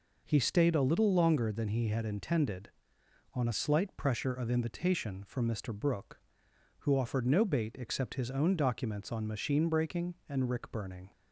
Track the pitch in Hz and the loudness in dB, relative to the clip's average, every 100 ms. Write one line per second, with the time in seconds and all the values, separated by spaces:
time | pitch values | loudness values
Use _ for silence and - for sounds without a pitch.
0 | _ _ - 147 - - 170 156 131 170 | _ _ 0 2 2 4 4 4 2 4
1 | 214 185 165 151 113 104 110 110 113 110 | 4 4 4 4 0 -2 -2 0 0 0
2 | 110 104 - 170 131 95 107 _ _ _ | -2 -4 -2 0 0 -2 -10 _ _ _
3 | _ _ _ 127 120 - - 147 202 - | _ _ _ -2 -2 0 2 2 0 -2
4 | 139 120 131 123 117 123 113 - 180 185 | -2 0 -2 -2 0 0 0 -2 0 0
5 | 107 95 101 - 117 110 - 104 139 107 | -2 -8 -6 -2 0 -2 -6 -4 -2 -4
6 | - - _ _ _ _ _ _ - 135 | -8 -20 _ _ _ _ _ _ 0 2
7 | 120 135 120 160 214 139 110 - 123 - | 2 0 2 2 4 0 -2 -6 -8 -4
8 | 123 - 120 135 165 175 135 - 117 104 | -4 -2 -4 0 2 2 0 0 -4 -4
9 | - 113 107 107 - 143 165 156 160 175 | -6 -4 -4 -4 0 2 4 2 0 -2
10 | 175 - - 139 127 123 - 113 95 92 | -4 -6 -6 -2 0 -2 -4 -6 -6 -10
11 | 92 _ _ | -14 _ _